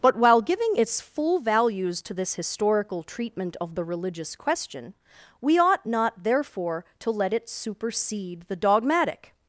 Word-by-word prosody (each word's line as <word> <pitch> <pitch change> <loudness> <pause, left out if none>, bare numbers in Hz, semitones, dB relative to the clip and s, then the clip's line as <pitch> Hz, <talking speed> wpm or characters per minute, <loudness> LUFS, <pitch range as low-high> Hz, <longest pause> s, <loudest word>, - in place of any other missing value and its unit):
But 255 -2 +6
while 230 0 +8
giving 415 - 0
its 230 0 +1
full 330 +4 -1
values 215 -6 +1
to 210 - -10
this 185 0 -2
historical 205 +1 -1
treatment 190 -3 -7
of 170 -1 -6
the 180 - -2
religious 170 -1 -6
question, 325 +3 -4 0.5
we 315 +6 +4
ought 350 - +5
not 225 -5 0
therefore 185 - -1
to 230 - -2
let 205 -2 -1
it 230 0 -2
supersede 210 -5 -5
the 195 - -5
dogmatic. 265 - +2
220 Hz, 150 wpm, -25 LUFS, 185-240 Hz, 0.5 s, while